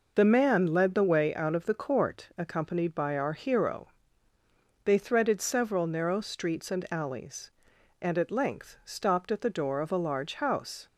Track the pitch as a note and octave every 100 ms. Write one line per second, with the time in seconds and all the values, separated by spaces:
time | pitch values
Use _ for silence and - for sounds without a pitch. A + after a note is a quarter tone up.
0 | _ - G#3 A#3+ C#4 G3+ F3+ E3+ F#3+ F#3
1 | G3 D#3+ D3+ - D#3 E3+ F#3+ G#3+ - C4+
2 | D3 - - - E3+ E3+ D#3 F3 E3+ D#3+
3 | D3 C#3+ C#3+ D#3 C4+ B3 C#3 - - _
4 | _ _ _ _ _ _ _ _ - G3+
5 | - A#3 A3+ G3+ - B3+ A3+ F#3+ E3+ D#3+
6 | E3 G3 - - E3+ E3 - F#3 - E3
7 | D3 B2+ D3 - - _ _ _ _ _
8 | F3+ E3+ E3 G#3+ A#3+ G#2+ - - - -
9 | G#3+ F3+ - G#3 A#3+ F#3 C#3 C#3 D#3 F#3
10 | E3 C3+ D#3 - C#4+ F3+ - - -